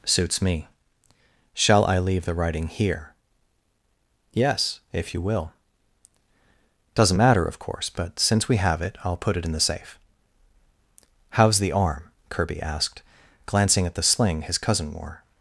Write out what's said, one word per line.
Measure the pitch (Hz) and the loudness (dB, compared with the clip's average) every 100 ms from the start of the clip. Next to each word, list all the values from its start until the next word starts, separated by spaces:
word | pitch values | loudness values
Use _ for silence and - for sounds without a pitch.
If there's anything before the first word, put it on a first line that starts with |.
"Suits | - - 87 - | 0 -2 0 0
me. | 95 82 - _ _ _ _ _ _ _ _ | 0 -2 -6 _ _ _ _ _ _ _ _
Shall | - - 104 | -2 4 4
I | 104 92 | 4 2
leave | 92 92 | 0 -2
the | 87 | -2
writing | 85 85 80 80 | -2 -2 -2 -6
here?" | - 104 82 - _ _ _ _ _ _ _ _ _ _ _ _ | -2 -2 -2 -8 _ _ _ _ _ _ _ _ _ _ _ _
"Yes, | 110 135 123 - - _ | 0 0 0 -4 -6 _
if | 90 - | -8 -6
you | 90 | -6
will. | 92 110 78 _ _ _ _ _ _ _ _ _ _ _ _ _ _ | -2 -4 -4 _ _ _ _ _ _ _ _ _ _ _ _ _ _
Doesn't | - 101 90 | 2 4 6
matter, | 123 107 | 6 4
of | 80 - | 2 -6
course, | - - - | -12 -10 -8
but | - 87 - | -6 -8 -4
since | - 110 - | 0 2 2
we | 117 | 2
have | 95 80 | 2 0
it | 90 - | -4 -6
I'll | 90 87 | -6 -2
put | - 87 | -2 -2
it | |
in | 87 | -2
the | 78 | -2
safe." | - 80 - - _ _ _ _ _ _ _ _ _ _ _ _ _ | -2 -4 -10 -20 _ _ _ _ _ _ _ _ _ _ _ _ _
"How's | - 110 101 | 4 4 4
the | 95 | 2
arm?" | 98 90 71 - _ _ | 2 0 -2 -12 _ _
Kirby | - 82 - | -6 -4 -4
asked, | 78 78 - - _ _ - _ | -6 -4 -6 -8 _ _ -20 _
glancing | - 101 101 - 90 | -2 2 2 2 0
at | |
the | - | -2
sling | - - 107 80 | -2 2 0 0
his | - - | -4 -4
cousin | - 101 78 | -2 -2 -4
wore. | 78 78 78 _ _ | -10 -12 -16 _ _